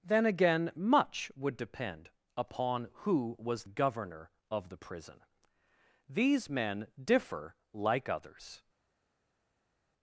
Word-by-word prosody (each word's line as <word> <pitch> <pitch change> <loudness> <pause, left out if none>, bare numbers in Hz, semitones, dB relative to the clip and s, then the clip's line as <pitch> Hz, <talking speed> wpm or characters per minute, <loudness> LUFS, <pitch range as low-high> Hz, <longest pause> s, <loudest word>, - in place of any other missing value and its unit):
Then 220 +5 +5
again 170 -5 +4
much 235 - +3
would 140 -2 -3
depend 105 -9 -7 0.3
upon 125 -1 -2
who 120 - 0
was 115 -1 -4
governor 100 - -2 0.2
of 105 -4 -4
the 95 - -14
prison. 85 -4 -14 0.9
These 245 - +3
men 110 -5 -2 0.2
differ 260 - +1 0.2
like - - 0
others. - - -8
125 Hz, 100 wpm, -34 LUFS, -, 0.9 s, Then